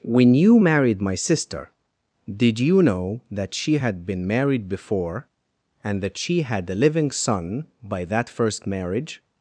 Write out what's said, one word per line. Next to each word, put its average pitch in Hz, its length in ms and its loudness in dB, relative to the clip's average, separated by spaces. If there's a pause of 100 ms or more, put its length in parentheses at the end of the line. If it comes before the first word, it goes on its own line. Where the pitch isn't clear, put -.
"When 123 300 6
you 208 260 6
married 147 440 4
my 95 140 -2
sister, - 560 -4 (640)
did 113 240 2
you 165 240 4
know 101 380 0 (100)
that 98 240 -6
she 151 260 -2
had 101 280 -4
been 92 220 -4
married 123 400 0
before, 95 580 -4 (560)
and 101 200 -4
that 98 140 -6
she 175 260 -2
had 104 280 -4
a 92 60 -4
living 151 340 2
son 104 560 -4 (140)
by 98 240 -6
that 107 260 -2
first - 380 -4
marriage 98 560 -6 (180)